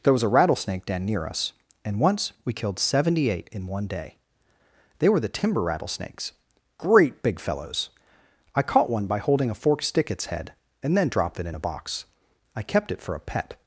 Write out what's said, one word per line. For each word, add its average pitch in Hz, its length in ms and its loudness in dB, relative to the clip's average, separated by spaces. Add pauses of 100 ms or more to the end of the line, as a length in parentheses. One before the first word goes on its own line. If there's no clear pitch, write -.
There 139 100 6
was 117 100 2
a 110 140 4
rattlesnake 135 500 2
den 92 180 -4
near 95 220 -2
us - 260 -6 (300)
and 104 160 -4
once 196 340 0 (120)
we 117 80 -4
killed 101 260 -4
seventy 151 500 2
eight 90 220 -4
in 92 160 -8
one 98 200 -4
day. 85 300 -10 (840)
They 165 100 4
were 208 100 4
the 110 180 -4
timber 190 240 0
rattlesnakes - 680 -6 (480)
great 180 420 6
big 107 180 0
fellows. - 520 -6 (640)
I 139 80 2
caught - 260 2
one 107 160 0
by 104 140 -2
holding 139 320 2
a 104 40 -6
forked 147 280 2
stick - 260 0
its - 160 -6
head - 280 -8 (280)
and 160 160 0
then 180 120 2
dropped 87 300 0
it 87 60 -4
in 82 100 -8
a 82 60 -8
box. - 480 -8 (500)
I 113 60 -6
kept 208 300 -2
it - 100 -6
for 85 140 -6
a 71 40 -8
pet. - 360 -6 (100)